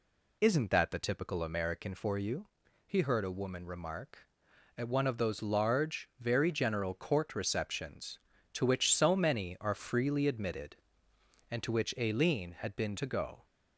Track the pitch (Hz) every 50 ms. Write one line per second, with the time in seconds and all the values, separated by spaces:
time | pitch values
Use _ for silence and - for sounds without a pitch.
0 | _ _ _ _ _ _ _ _ 208 226 190 156 117 95 - 90 85 - - 82
1 | - - 95 - 92 - 98 85 82 80 80 85 82 85 85 - - 98 92 -
2 | - 107 101 101 101 104 123 175 208 _ _ _ _ _ _ _ _ _ - 196
3 | 147 123 123 113 98 92 92 95 98 95 90 87 87 85 90 87 85 82 80 85
4 | 127 _ - - - _ _ _ _ _ _ - _ _ _ - 123 120 127 135
5 | 135 135 120 117 120 110 107 - 113 104 104 104 107 110 123 139 156 160 - -
6 | - _ _ _ 117 120 120 135 151 175 156 - 135 117 110 104 98 92 92 _
7 | - - 143 151 156 - - 107 92 - - 87 78 - - - 82 78 73 73
8 | - - - - _ _ _ _ _ _ _ - 131 120 127 - - - - -
9 | 151 160 185 196 180 160 135 110 95 87 92 - - 104 101 - - - - 120
10 | 127 143 143 143 143 143 131 110 104 90 80 76 73 73 - _ _ _ _ _
11 | _ _ _ _ _ _ _ _ _ _ 117 117 - - 113 113 104 - - 131
12 | 120 110 107 117 156 175 151 107 90 87 87 - - 113 - - 113 107 101 -
13 | 143 131 - 101 80 - - - - _ _ _ _ _ _